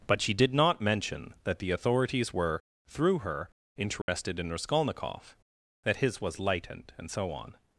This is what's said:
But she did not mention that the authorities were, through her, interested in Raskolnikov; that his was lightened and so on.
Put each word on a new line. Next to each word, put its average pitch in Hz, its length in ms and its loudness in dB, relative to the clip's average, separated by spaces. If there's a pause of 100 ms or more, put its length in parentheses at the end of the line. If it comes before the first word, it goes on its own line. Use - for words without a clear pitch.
But 101 140 4
she 113 120 0
did 127 200 6
not 156 280 4
mention 104 520 0 (100)
that 92 160 -2
the 92 120 -2
authorities 120 640 0
were, 82 260 0 (280)
through 175 320 2
her, 85 300 -6 (280)
interested 92 600 -2
in 85 100 -4
Raskolnikov; 110 840 -2 (480)
that 107 140 2
his 131 220 0
was 87 200 -4
lightened 92 580 -2
and - 140 -12
so 95 220 -4
on. 58 260 -12 (200)